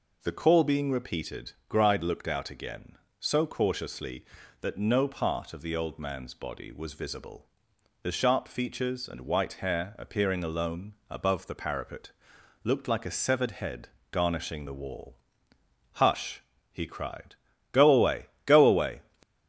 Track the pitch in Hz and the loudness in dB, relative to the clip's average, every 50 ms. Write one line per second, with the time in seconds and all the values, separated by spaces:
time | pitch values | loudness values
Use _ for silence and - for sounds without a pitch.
0 | _ _ _ _ _ - - - - 160 175 170 151 139 143 143 143 139 131 123 | _ _ _ _ _ -4 -4 2 6 6 8 8 6 4 2 0 0 0 -2 -2
1 | 123 - - 82 78 - - 60 58 - - _ _ _ - 107 107 104 101 95 | -2 -4 -4 -4 -4 -4 -8 -10 -12 -12 -18 _ _ _ 2 4 6 6 4 4
2 | 82 85 87 - - 85 76 71 69 - 73 - 67 60 57 53 50 - - - | 2 0 -2 -2 -2 -4 -4 -4 -6 -8 -12 -10 -10 -10 -10 -12 -14 -20 -20 -20
3 | _ _ _ _ - - - 151 160 156 - - 110 98 90 - 80 71 - - | _ _ _ _ -6 0 0 0 0 0 0 0 0 0 2 -2 -6 -8 -8 -10
4 | 71 65 62 67 _ _ - - - - _ _ - 101 - 95 104 107 120 131 | -8 -8 -10 -10 _ _ -20 -20 -20 -20 _ _ -6 -6 -4 -2 0 2 2 2
5 | 139 139 139 - 123 98 71 58 52 - - 73 78 82 80 82 82 80 71 - | 2 0 -2 -2 -2 -2 -2 -2 -6 -10 -14 -10 -6 -4 -2 -2 -2 -4 -6 -8
6 | 76 71 69 65 64 64 - _ 65 64 57 50 50 53 57 76 78 76 - - | -8 -8 -8 -8 -10 -14 -12 _ -10 -10 -10 -10 -14 -14 -10 -10 -10 -10 -8 -8
7 | 78 71 78 - - 53 52 - _ _ _ _ _ _ _ _ _ _ _ _ | -8 -8 -8 -10 -12 -14 -16 -18 _ _ _ _ _ _ _ _ _ _ _ _
8 | _ 90 87 - - 123 127 127 - - - - 127 - - - 127 127 127 123 | _ -6 -4 2 2 2 2 2 -2 -4 -6 -6 -6 -6 -4 -4 -4 -4 -4 -6
9 | - - - - 127 71 85 95 95 - - - 101 95 87 85 87 101 107 - | -8 -12 -12 -12 -4 0 0 0 0 -2 -6 -6 -2 -2 -2 -2 -2 -6 -10 -16
10 | - - - 104 101 95 95 90 87 82 80 85 85 82 85 87 95 104 104 _ | -16 -6 -2 0 0 2 0 -2 -2 -2 -2 -2 -2 -2 -4 -6 -10 -12 -16 _
11 | _ _ - - - 95 95 87 - - - - - 78 73 69 64 - - - | _ _ -10 -2 0 0 0 0 -4 -12 -12 -6 -4 -4 -4 -4 -6 -8 -12 -14
12 | - - _ _ _ - - - - _ _ _ _ 107 139 139 - - 117 110 | -14 -18 _ _ _ -20 -20 -20 -20 _ _ _ _ -2 -2 -2 0 -2 -2 -2
13 | - - - - - - 131 123 127 117 95 - 101 80 64 60 58 - _ _ | -2 -6 -6 -4 0 0 0 0 0 -4 -4 -6 -6 -6 -6 -8 -14 -18 _ _
14 | _ _ - 90 87 87 85 78 - - 82 76 73 71 67 67 69 67 62 - | _ _ 0 2 2 2 0 -2 -4 -6 -8 -8 -8 -8 -8 -8 -8 -8 -8 -10
15 | - - 60 _ _ _ _ _ _ _ _ _ _ _ _ _ _ _ _ - | -12 -16 -18 _ _ _ _ _ _ _ _ _ _ _ _ _ _ _ _ 4
16 | 131 107 - - - - - - _ _ _ _ _ _ _ - 85 78 - - | 4 4 4 2 -6 -10 -12 -14 _ _ _ _ _ _ _ -8 -8 -8 -6 -8
17 | 73 67 - - - - - _ _ _ _ _ _ _ - 127 143 151 139 123 | -8 -8 -8 -12 -16 -20 -20 _ _ _ _ _ _ _ 4 6 8 8 8 8
18 | 104 82 69 58 - _ _ _ _ - 143 156 147 123 101 85 76 67 58 - | 6 4 2 0 -8 _ _ _ _ 8 8 10 10 8 6 4 2 -2 -4 -10
19 | - _ _ _ _ _ _ _ _ | -18 _ _ _ _ _ _ _ _